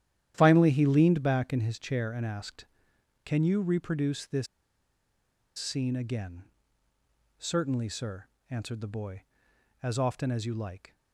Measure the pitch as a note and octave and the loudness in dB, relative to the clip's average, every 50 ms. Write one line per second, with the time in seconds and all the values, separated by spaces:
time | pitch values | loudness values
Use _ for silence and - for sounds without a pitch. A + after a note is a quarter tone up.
0 | _ _ _ _ _ _ _ - D#3+ D#3 D#3+ E3 E3+ D#3+ C3+ D3 D3 C#3 C#3 D3 | _ _ _ _ _ _ _ 6 8 8 10 8 8 6 6 4 4 4 6 6
1 | D#3+ F3 F3+ D#3 C3 C#3 C3 B2+ B2 - C#3+ B2+ A2 A2+ A2+ - - - C3+ B2 | 6 6 6 4 2 0 0 0 -2 -2 -2 -2 -2 -2 -4 -6 -6 -4 -4 -4
2 | A#2 A2 A#2 A#2+ A#2 A2 G#2+ G2+ - - _ - - _ _ _ _ _ _ _ | -4 -4 -6 -6 -6 -6 -6 -8 -10 -14 _ -20 -20 _ _ _ _ _ _ _
3 | _ _ _ _ _ - D3+ D3+ D#3 E3+ G3 G#3 G3 F3 F3 F3 - - E3 D3 | _ _ _ _ _ -2 0 2 2 2 2 0 0 0 -2 -2 -2 -4 -4 -2
4 | C#3+ C#3+ C#3+ - - _ - C3+ B2 - _ _ _ _ _ _ _ _ _ _ | -2 -2 -2 -6 -8 _ -6 -6 -6 -6 _ _ _ _ _ _ _ _ _ _
5 | _ _ _ _ _ _ _ _ _ _ _ - - - - C#3 B2+ B2+ B2+ B2+ | _ _ _ _ _ _ _ _ _ _ _ -12 -10 -6 -4 -2 -2 -2 -2 -4
6 | B2 A2+ B2 A2 G2 F2+ E2+ F2 - _ _ _ _ _ _ _ _ _ _ _ | -4 -4 -6 -6 -6 -8 -12 -16 -18 _ _ _ _ _ _ _ _ _ _ _
7 | _ _ _ _ _ _ _ _ - - - E3+ E3 C3+ C3 A#2+ A#2 G#2 - - | _ _ _ _ _ _ _ _ -8 -2 -2 -2 0 0 -2 -2 -4 -6 -8 -8
8 | B2 A2 F#2+ F#2 - _ _ _ _ _ C3 A#2 G#2+ - A#2+ A2 A2 G#2 G2+ A2 | -8 -8 -10 -12 -16 _ _ _ _ _ -10 -8 -8 -8 -10 -8 -8 -8 -8 -8
9 | G#2 G2+ F#2+ F#2 _ _ _ _ _ _ _ _ _ _ _ _ - B2 A2+ C3+ | -10 -10 -12 -16 _ _ _ _ _ _ _ _ _ _ _ _ -6 -4 -2 0
10 | C3 B2 - - C#3+ C3 B2 A#2 G#2+ A#2 A2+ A2 G#2+ F#2+ F2+ F#2+ - - _ _ | -2 -2 -2 -4 -4 -4 -4 -4 -4 -6 -6 -6 -8 -8 -10 -14 -20 -20 _ _
11 | _ _ | _ _